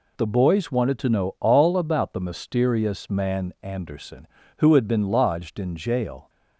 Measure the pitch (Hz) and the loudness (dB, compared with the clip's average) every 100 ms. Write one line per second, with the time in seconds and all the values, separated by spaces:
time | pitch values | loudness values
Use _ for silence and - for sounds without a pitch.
0 | _ - 110 117 135 202 - 123 123 135 | _ -4 0 4 4 4 0 0 0 0
1 | 127 110 95 - 110 131 165 180 156 151 | 0 0 -2 -2 4 4 4 0 -2 -2
2 | 98 98 90 82 - 123 123 117 107 95 | -2 -4 -6 -8 -4 0 0 0 -2 -4
3 | - 98 95 95 90 - 98 95 87 73 | -4 -2 0 -2 -4 -8 -10 -8 -8 -12
4 | - - 80 _ _ _ 156 151 107 110 | -14 -18 -18 _ _ _ 4 4 4 0
5 | 98 113 117 85 85 - 92 85 117 123 | 0 2 0 -2 -8 -8 -8 -6 -4 -4
6 | 92 65 _ _ _ | -4 -10 _ _ _